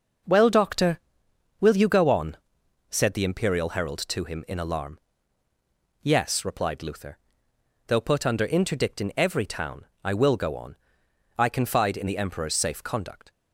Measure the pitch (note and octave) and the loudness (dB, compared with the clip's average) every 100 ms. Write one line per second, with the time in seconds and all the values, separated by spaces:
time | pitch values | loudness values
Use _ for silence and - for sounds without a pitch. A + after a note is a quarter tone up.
0 | _ _ - F#3+ A#3 A3 G3 - F3+ E3 | _ _ 2 6 6 6 2 0 0 0
1 | _ _ _ _ _ _ G#3 G3 G#3 G3 | _ _ _ _ _ _ 4 4 4 4
2 | D#3 G2+ D#2 - _ _ _ _ _ - | 4 2 0 -10 _ _ _ _ _ 0
3 | G#2+ G2+ F#2+ F#2 G#2+ F2+ E2 F#2+ E2 D#2+ | 0 2 -2 0 0 0 -2 -4 -6 -6
4 | - - E2 E2 - F2+ E2 D#2+ C#2+ D#2 | -6 -6 -6 -8 -6 -6 -4 -4 -6 -14
5 | _ _ _ _ _ _ _ _ _ _ | _ _ _ _ _ _ _ _ _ _
6 | C#3+ C#3+ - - F#2+ - E2+ D2+ D#2+ - | 0 0 0 -6 -6 -4 -4 -4 -10 -10
7 | C#2+ - _ _ _ _ _ _ - A#2 | -16 -18 _ _ _ _ _ _ -2 -2
8 | - D3 C3 A2 G#2+ E3+ F#3+ C#3+ G#2+ - | 2 0 0 0 2 2 0 0 -2 -2
9 | G2+ - F3+ D#3 G#2 - D2+ C2+ - _ | -4 0 0 0 -4 -6 -8 -8 -18 _
10 | G2 G2+ C#3 A#2 E2+ B1+ B1 - _ _ | -4 2 2 2 -2 -6 -12 -18 _ _
11 | _ _ _ - A#2+ - B2 B2+ G#2 F#2+ | _ _ _ -2 0 0 0 2 0 -2
12 | F#2+ F#2 F#2+ - D#2 - F2 C#2+ - A#2 | -4 -2 -4 -4 -4 -2 -2 -4 -6 -6
13 | F2+ - _ _ _ | -8 -16 _ _ _